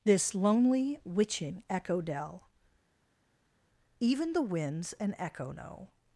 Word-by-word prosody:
This 205 0 +5
lonely, 250 +8 +4
witching 190 -3 -1
Echo 180 -1 -1
Dell! 155 +2 -7 1.5
Even 275 +8 +2
the 340 -3 +2
winds 165 - -4
an 205 -2 -2
echo 180 -4 -7
know. - - -14
200 Hz, 105 wpm, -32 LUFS, 175-240 Hz, 1.5 s, This